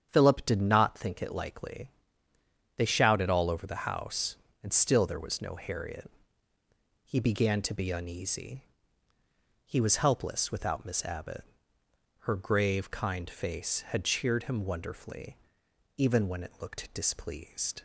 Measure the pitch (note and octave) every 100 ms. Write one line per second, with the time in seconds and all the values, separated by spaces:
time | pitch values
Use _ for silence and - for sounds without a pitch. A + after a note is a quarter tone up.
0 | _ D#3+ C#3 C3+ - G#2 G2 G#2+ A2 -
1 | G#2+ - - F2+ E2 - - - - _
2 | _ _ _ _ _ _ _ - A2+ -
3 | A#2 G#2+ F#2 F2+ F2 E2+ - - - G1+
4 | - - - - _ _ G#2 - - B2
5 | F2 D#2 - - F2+ F2 - E2+ - -
6 | - _ _ _ _ _ _ _ _ _
7 | _ C3+ A2+ G#2 A2+ G#2 - G2+ F#2 F2
8 | F2 F2+ F#2 - - C3+ _ _ _ _
9 | _ _ _ _ _ _ _ C#3 A2 -
10 | D3+ B2 E2 - - G#2 G2 D2+ - -
11 | F2+ E2 D#2 - - _ _ _ _ _
12 | _ _ - G2+ - G#2 G2+ G2 - -
13 | G2+ F#2 E2+ - F#2 E2 - - - B2+
14 | - - B2+ A#2 - A#2+ F#2+ E2+ E2 -
15 | - D#2+ - - _ _ _ _ _ -
16 | C3+ A#2 G2 F2+ F2+ - F#2+ - - -
17 | - - - D2+ - - - -